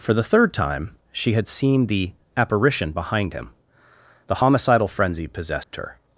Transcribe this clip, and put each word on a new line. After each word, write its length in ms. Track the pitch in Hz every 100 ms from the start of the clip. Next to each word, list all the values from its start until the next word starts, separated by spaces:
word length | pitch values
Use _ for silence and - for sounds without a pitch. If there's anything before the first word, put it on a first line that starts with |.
For 140 | -
the 160 | 110 117
third 200 | 220 233
time, 440 | - 73 71 82 - _
she 220 | - 123
had 140 | 110 101
seen 380 | - 135 135
the 280 | 117 101 92 - _
Apparition 560 | - 117 104 135 - 80
behind 440 | 80 85 107 98
him. 160 | - 58 _ _ _ _ _ _ _ -
The 180 | 95
homicidal 460 | 127 135 - 117 101
frenzy 400 | - 95 80 80
possessed 480 | - 80 71 - -
her. 220 | 50 - _